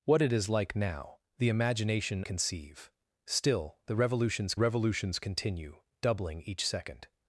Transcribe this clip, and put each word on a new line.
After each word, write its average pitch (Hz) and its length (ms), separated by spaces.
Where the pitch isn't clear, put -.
What 156 200
it 127 100
is 104 160
like 107 260
now, 92 420
the 123 120
imagination 110 720
conceive. 80 680
Still 101 600
the 110 100
revolutions 117 600
revolutions 110 600
continue, 90 640
doubling 95 420
each 98 220
second. - 440